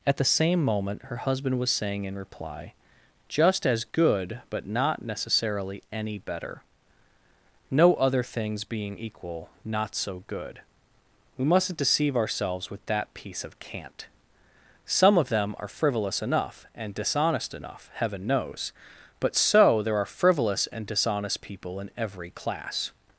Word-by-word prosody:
At 140 - +4
the 135 - +1
same 165 +4 +4
moment 105 -3 -1
her 125 -2 -7
husband 130 0 -1
was 125 0 +2
saying 100 -3 -1
in 95 0 -7
reply, 95 -1 -11 0.5
"Just 170 +6 +3
as 115 -4 +2
good, 105 - +1
but - - -5
not - - 0
necessarily 100 -3 -1
any 110 -1 -5
better. 100 - -8 1.1
No 170 +6 +7
other 130 -1 +2
things 110 -3 -4
being 105 -2 -6
equal 85 -7 -10
not 110 -1 -3
so 95 -3 -3
good. - - -9 0.7
We 130 - -2
mustn't 180 +2 +3
deceive 145 0 +3
ourselves 90 -5 -1
with 100 - -11
that 105 -1 -2
piece - - -8
of - - -13
cant. - - -11 0.8
Some 190 0 +7
of 150 -7 +3
them 105 -2 0
are 105 - -7
frivolous 115 -7 0
enough, - - -1
and 105 -3 -8
dishonest 155 +8 0
enough, - - -13
heaven 100 -4 -3
knows, 135 +1 -1 0.5
but - - 0
so 110 - +7
there 110 0 0
are 100 -1 +1
frivolous 140 - +3
and 110 -1 -8
dishonest 105 -1 0
people 95 -1 -9
in 100 0 -8
every 95 -6 -6
class. - - -4
110 Hz, 150 wpm, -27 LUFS, 100-135 Hz, 1.1 s, No